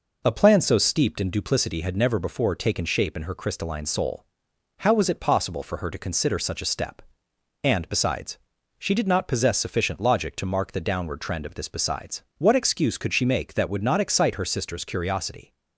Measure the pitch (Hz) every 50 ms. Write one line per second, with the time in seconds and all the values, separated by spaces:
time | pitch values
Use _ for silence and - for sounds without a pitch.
0 | _ _ _ _ _ 123 110 - - 208 214 185 - - 127 101 - - - 160
1 | 143 107 - - 98 92 87 104 - - 135 127 - - 87 82 82 95 90 98
2 | 117 127 117 95 85 82 - - 123 101 87 - - 117 101 - 87 - - -
3 | 104 80 - 82 78 85 92 - - 107 - - 87 82 78 76 76 - - -
4 | 82 64 50 50 _ _ _ _ _ _ _ _ _ _ _ _ - 196 226 220
5 | 190 185 175 - - - 135 98 - - 85 73 69 - 85 78 - 85 - -
6 | - 92 85 - - 147 107 85 - - 87 - - - - - 85 - - -
7 | - - _ _ _ _ _ _ _ _ _ _ - 139 113 90 85 - - -
8 | - 92 67 - - - - _ _ _ _ _ _ _ _ _ - - 196 208
9 | 220 190 180 185 180 - 135 113 120 123 104 - - - - 117 104 - 80 -
10 | 101 120 123 95 - 78 _ - - 92 95 95 95 - - 92 82 - 95 92
11 | 87 80 73 76 - - 85 80 73 76 - - 78 - - - - 82 73 -
12 | - - - - _ _ _ _ 143 196 240 262 - - - - 160 117 - -
13 | - - - - 127 123 131 92 71 - - - 95 85 98 101 101 123 151 202
14 | 196 - - - 165 127 - - 92 - - 101 - - 85 85 - - - 92
15 | 85 92 95 95 - - - 87 - _ _ _ _ _ _